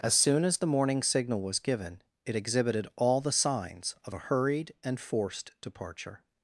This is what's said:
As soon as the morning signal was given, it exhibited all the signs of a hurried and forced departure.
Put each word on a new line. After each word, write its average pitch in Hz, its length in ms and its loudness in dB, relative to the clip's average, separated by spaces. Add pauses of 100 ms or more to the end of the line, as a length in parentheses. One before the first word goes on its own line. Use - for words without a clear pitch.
As 113 120 2
soon 147 300 6
as 180 120 0
the - 80 0
morning 135 380 2
signal 120 380 0
was 95 180 -2
given, 95 420 -4 (240)
it 110 100 -4
exhibited 110 600 0
all 127 260 2
the 143 100 -2
signs 90 720 -2
of 95 120 -8
a 95 40 -8
hurried 143 540 0 (100)
and 127 160 -4
forced - 640 -4
departure. - 640 -14 (200)